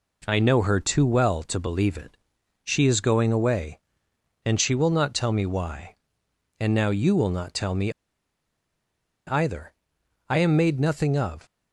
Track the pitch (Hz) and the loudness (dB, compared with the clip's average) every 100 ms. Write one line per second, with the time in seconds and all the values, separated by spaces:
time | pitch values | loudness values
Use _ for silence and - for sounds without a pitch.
0 | _ _ - 107 113 131 98 98 - - | _ _ -2 2 4 4 2 0 0 2
1 | 135 120 120 82 - 98 87 85 101 82 | 2 4 2 0 -4 -6 -4 0 0 -2
2 | 57 _ _ _ _ _ - - 139 113 | -16 _ _ _ _ _ -6 0 2 2
3 | 123 113 113 113 120 113 78 78 _ _ | 2 2 2 2 0 -2 -6 -14 _ _
4 | _ _ _ _ 117 110 - 127 165 165 | _ _ _ _ -2 0 0 0 0 0
5 | 139 - 120 110 95 92 85 71 82 _ | -2 -2 -2 -2 -2 -4 -6 -10 -16 _
6 | _ _ _ _ _ _ 110 110 104 101 | _ _ _ _ _ _ 0 0 0 0
7 | 147 196 104 90 87 - 98 95 101 - | 0 2 0 -2 -6 -6 -4 -2 -4 -6
8 | _ _ _ _ _ _ _ _ _ _ | _ _ _ _ _ _ _ _ _ _
9 | _ _ - 135 160 85 78 _ _ _ | _ _ -6 -2 -2 -6 -14 _ _ _
10 | _ _ _ 147 170 156 165 139 151 151 | _ _ _ 0 4 4 2 2 -2 0
11 | 147 143 104 80 - _ _ | -2 0 -2 -8 -18 _ _